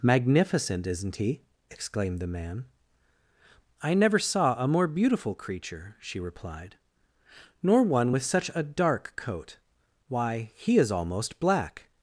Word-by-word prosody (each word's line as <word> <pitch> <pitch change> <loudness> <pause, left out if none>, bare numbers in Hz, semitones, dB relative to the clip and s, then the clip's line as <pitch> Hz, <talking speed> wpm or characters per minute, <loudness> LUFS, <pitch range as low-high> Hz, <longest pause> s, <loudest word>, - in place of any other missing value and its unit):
"Magnificent, 130 - +3
isn't 95 +1 -5
he?" - - -2 0.3
exclaimed 95 -4 -5
the 90 - -6
man. 90 +7 -8 1.2
"I 155 +4 0
never 210 +2 +5
saw 190 - +2
a 125 - -1
more 175 +5 +4
beautiful 185 - +1
creature," 90 +1 -10
she - - -8
replied, 90 -1 -11 0.9
"nor 225 +8 +6
one 125 - +3
with 130 +1 +1
such 180 +8 +1
a 165 - 0
dark 150 - 0
coat. - - -9 0.5
Why, 115 -2 -3
he 230 +1 +3
is 115 - +4
almost 90 +4 -4
black." 185 +2 0
125 Hz, 135 wpm, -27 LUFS, -, 1.2 s, nor